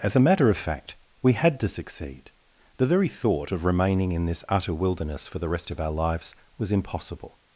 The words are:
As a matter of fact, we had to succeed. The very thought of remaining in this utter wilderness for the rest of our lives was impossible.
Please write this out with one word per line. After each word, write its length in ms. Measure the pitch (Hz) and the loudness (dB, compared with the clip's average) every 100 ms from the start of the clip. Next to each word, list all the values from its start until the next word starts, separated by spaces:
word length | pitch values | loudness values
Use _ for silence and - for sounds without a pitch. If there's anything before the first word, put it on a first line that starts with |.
As 120 | 139 | 4
a 40 | 131 | 6
matter 300 | 139 190 123 | 6 6 4
of 80 | 101 | 2
fact, 400 | - 76 - - _ _ | -2 -6 -8 -20 _ _
we 120 | 127 | 2
had 260 | 113 165 135 | 4 2 2
to 80 | 104 | -4
succeed. 640 | - - - 71 67 - _ _ _ _ - | -4 -8 -10 -10 -12 -20 _ _ _ _ -2
The 100 | 127 | 2
very 200 | 180 190 | 2 0
thought 440 | - 117 76 73 | 0 0 0 -2
of 140 | 90 | -2
remaining 480 | 87 90 95 95 92 | 2 2 2 2 0
in 120 | 85 | 0
this 180 | 85 85 - | -2 -2 -2
utter 240 | 98 - | -2 0
wilderness 540 | 80 92 90 78 71 - | 0 0 0 -4 -6 -8
for 100 | 80 | -6
the 100 | 80 | -4
rest 220 | 85 - | -4 -4
of 100 | 80 | -4
our 120 | 78 | -4
lives 420 | 78 80 82 - - _ - | 0 -2 -2 -6 -14 _ -8
was 140 | 101 | -2
impossible. 680 | 101 95 - - 82 - _ _ | -2 -2 -8 -8 -10 -14 _ _